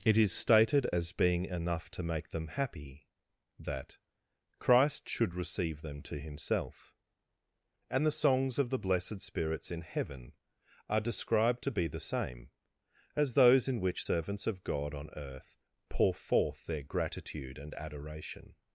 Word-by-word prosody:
It 110 Hz, -1 st, +5 dB
is 105 Hz, -5 st, +5 dB
stated 120 Hz, +5 st, +5 dB
as 85 Hz, 0 st, -1 dB
being 90 Hz, 0 st, +2 dB
enough 85 Hz, -1 st, -3 dB
to 95 Hz, -, -5 dB
make 80 Hz, -2 st, -3 dB
them 80 Hz, -1 st, -4 dB
happy, 75 Hz, -, -5 dB, 0.5 s
that -, -, -6 dB, 0.6 s
"Christ 130 Hz, +4 st, +4 dB
should 85 Hz, -, 0 dB
receive 85 Hz, -3 st, -2 dB
them 70 Hz, -2 st, -7 dB
to -, -, -6 dB
himself;" 75 Hz, 0 st, -4 dB, 0.9 s
and 140 Hz, +4 st, +1 dB
the 155 Hz, -, +3 dB
songs 135 Hz, -3 st, +3 dB
of 135 Hz, -4 st, +2 dB
the 130 Hz, -, -1 dB
blessed 95 Hz, +2 st, 0 dB
spirits 80 Hz, -3 st, -3 dB
in 85 Hz, -1 st, -4 dB
Heaven 65 Hz, -5 st, -6 dB, 0.5 s
are 110 Hz, 0 st, +2 dB
described 115 Hz, +1 st, +2 dB
to 140 Hz, -, 0 dB
be 90 Hz, -7 st, 0 dB
the -, -, -6 dB
same, -, -, -1 dB, 0.6 s
as 145 Hz, -5 st, +1 dB
those 130 Hz, -1 st, +7 dB
in 120 Hz, -6 st, -1 dB
which 95 Hz, -1 st, -1 dB
servants 95 Hz, +5 st, -1 dB
of 95 Hz, -5 st, -2 dB
God 75 Hz, 0 st, -3 dB
on 75 Hz, +1 st, -7 dB
earth 70 Hz, -3 st, -10 dB, 0.3 s
pour -, -, +3 dB
forth -, -, 0 dB
their 80 Hz, -3 st, -3 dB
gratitude 70 Hz, -1 st, -4 dB
and 75 Hz, +2 st, -10 dB
adoration. 75 Hz, 0 st, -9 dB
85 Hz, 150 wpm, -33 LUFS, 75-115 Hz, 0.9 s, those